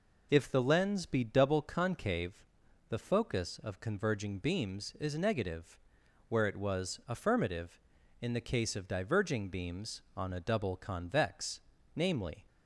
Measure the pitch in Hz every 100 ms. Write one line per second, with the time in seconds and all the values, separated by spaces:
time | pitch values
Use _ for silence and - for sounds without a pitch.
0 | _ _ _ 147 - 135 127 165 196 202
1 | 165 135 113 135 135 151 - - 185 175
2 | 104 85 87 - - _ - - _ 113
3 | - 202 226 98 87 - 110 95 113 101
4 | 110 104 104 98 139 190 101 95 - -
5 | 151 147 202 175 90 82 - - - -
6 | _ _ _ 113 104 98 101 95 92 -
7 | - 117 202 240 123 85 85 - _ -
8 | - - 120 120 - 123 113 107 92 95
9 | 95 180 180 127 98 90 87 87 110 -
10 | - - 92 90 82 113 95 90 - 90
11 | 87 135 135 - - - - _ - -
12 | 180 151 87 - - _